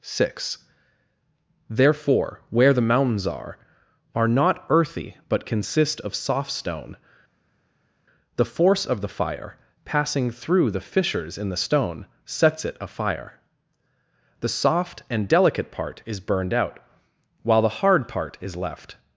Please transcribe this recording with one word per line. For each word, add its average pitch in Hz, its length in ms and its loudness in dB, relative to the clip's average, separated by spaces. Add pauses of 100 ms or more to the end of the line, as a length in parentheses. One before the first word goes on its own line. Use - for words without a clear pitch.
Six, - 640 -4 (1000)
Therefore, 127 800 2
where 127 240 6
the 123 80 2
mountains 117 460 2
are 73 320 -8 (560)
are 113 120 2
not 135 400 2
earthy 147 480 0 (140)
but - 160 0
consist 120 560 0
of - 140 -8
soft 139 360 -4
stone, 76 460 -8 (1400)
the 117 80 2
force 185 400 2
of 117 160 -2
the 98 80 -6
fire, - 480 -6 (280)
passing 143 460 -2
through 165 400 0
the 92 120 -4
fissures - 560 -4
in 101 100 -2
the 90 80 -2
stone, 101 500 -2 (180)
sets - 400 0
it - 140 -6
afire. 95 600 -6 (1040)
The 120 80 -2
soft - 600 -2
and 107 200 0
delicate 175 420 4
part 78 340 -8
is 101 160 -6
burned 95 320 0
out, 117 280 -2 (600)
while 113 200 4
the 110 160 0
hard 185 300 2
part 80 320 -6
is 85 160 -8
left. 85 400 -8 (200)